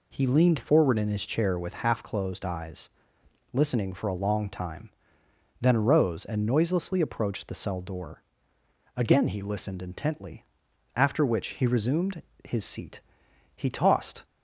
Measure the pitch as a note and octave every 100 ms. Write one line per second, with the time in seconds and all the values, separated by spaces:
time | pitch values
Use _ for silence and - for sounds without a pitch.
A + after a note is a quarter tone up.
0 | _ - C3 C#3 F3 D#3 - D#3 D3 A2
1 | G#2+ G#2 - - G2+ F2+ F2 - A#2+ G2
2 | - G#2+ F#2+ F#2 F#2 E2+ E2 D#2+ - _
3 | _ _ _ _ _ B2 D3 A#2 G2 F2+
4 | G#2+ F2+ G2 G#2+ G#2 - F2 D#2+ A2+ _
5 | _ _ _ _ _ _ B2 A#2 G#2+ D#3
6 | G2 E2+ - G#2+ G#2+ C#3 E3 F3+ - F#3+
7 | D#3+ - G#2 G2 - F#2 G#2+ F#2 F#2 F#2
8 | D#2 D2+ _ _ _ _ _ _ _ -
9 | A2 C4+ G#3 G2+ G2+ G2+ - F#2 F#2 F2+
10 | D3+ D3+ D#2 A2+ _ _ _ _ _ -
11 | C#3 - C#3 A2 - - B2 A#2+ G#2+ D#3
12 | F#3+ F3+ _ _ - A#2 - - E2 -
13 | _ _ _ _ _ _ C3 - F3+ -
14 | - - - _